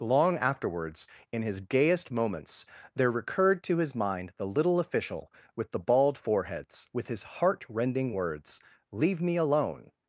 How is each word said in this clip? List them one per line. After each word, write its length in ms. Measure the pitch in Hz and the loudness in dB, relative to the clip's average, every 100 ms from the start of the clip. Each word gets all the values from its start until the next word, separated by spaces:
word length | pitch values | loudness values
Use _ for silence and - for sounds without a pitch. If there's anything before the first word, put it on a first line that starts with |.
Long 340 | 113 135 175 165 | 4 4 4 2
afterwards, 640 | 127 143 104 85 80 78 - - _ | 0 0 -4 -4 -6 -8 -16 -20 _
in 120 | 117 | -4
his 160 | 110 95 | -4 -4
gayest 480 | 95 131 156 175 - | 0 2 4 2 -2
moments, 560 | 117 113 80 - - - - - | -2 -2 -2 -8 -12 -12 -20 -10
there 160 | - 127 | 0 2
recurred 520 | 117 110 - 190 190 | 2 -2 2 4 4
to 120 | - 170 | 0 0
his 160 | 156 | 0
mind 400 | 120 101 92 92 - | 0 -2 -2 -8 -6
the 100 | 98 | -2
little 320 | 101 165 175 | 2 2 2
official 520 | 170 117 - 87 - - - | 2 -2 -2 -8 -10 -20 -14
with 140 | - 110 | -8 -4
the 100 | 101 | -4
bald 380 | 85 123 143 135 | 4 6 4 2
foreheads, 720 | - 120 90 82 73 - - | 0 0 0 -8 -8 -14 -8
with 140 | 120 | -8
his 160 | 113 117 | -4 -8
heart 440 | - - 175 196 - | -8 0 0 0 -6
rending 460 | 110 127 127 131 | -2 -2 0 -2
words, 480 | 101 87 78 - - - _ _ | -2 -2 -4 -10 -18 -18 _ _
"Leave 280 | 101 160 175 | -2 0 0
me 160 | 175 170 | 0 0
alone! 560 | 156 147 110 69 - _ | 2 2 0 -4 -16 _